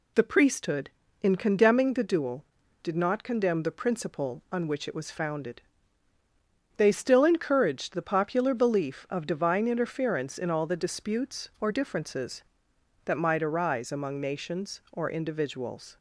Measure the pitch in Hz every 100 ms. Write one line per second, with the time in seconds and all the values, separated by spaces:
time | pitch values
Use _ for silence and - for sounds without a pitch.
0 | _ - 220 - 285 - - 143 - _
1 | _ _ 202 190 214 196 220 240 262 254
2 | 208 175 127 127 _ _ _ _ - 165
3 | 175 214 - 233 190 165 160 - 240 226
4 | 180 - 135 131 _ 185 160 147 - 156
5 | 156 - 156 151 120 - _ _ _ _
6 | _ _ _ _ _ _ _ - 208 202
7 | - 254 302 330 - 277 190 131 - 180
8 | - 190 202 254 254 233 247 214 139 -
9 | - 185 151 156 170 185 226 240 233 -
10 | 254 156 135 - 175 160 156 175 180 -
11 | - 220 269 - - _ 214 214 277 175
12 | 151 135 123 - _ _ _ _ _ _
13 | - 151 165 160 156 165 175 127 123 143
14 | 139 139 139 143 - 175 202 - _ -
15 | 156 165 160 156 143 135 117 107 - -